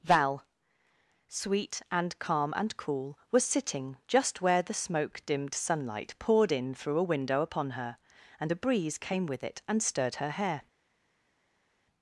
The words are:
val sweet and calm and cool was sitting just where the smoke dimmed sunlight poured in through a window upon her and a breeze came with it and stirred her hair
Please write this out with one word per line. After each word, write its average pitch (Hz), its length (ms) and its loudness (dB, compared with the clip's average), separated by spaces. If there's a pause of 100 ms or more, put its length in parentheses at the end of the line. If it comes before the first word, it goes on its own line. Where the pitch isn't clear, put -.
val 143 400 4 (840)
sweet - 520 -4 (120)
and 175 260 0
calm 151 400 0
and 214 180 -2
cool 139 440 -4 (100)
was 247 140 4
sitting 135 540 -2 (100)
just - 340 2
where 180 220 4
the 196 100 -6
smoke - 540 -2
dimmed 143 260 -2
sunlight 123 640 -4
poured 220 340 4
in 131 220 0
through 147 240 -2
a 180 120 2
window 139 340 2
upon 143 340 -4
her 120 220 -8 (400)
and 156 120 -2
a 170 60 0
breeze 190 420 0
came 185 280 -2
with 135 180 -6
it - 240 -8
and 214 160 0
stirred 127 320 0
her 143 140 -4
hair 175 320 -2 (1400)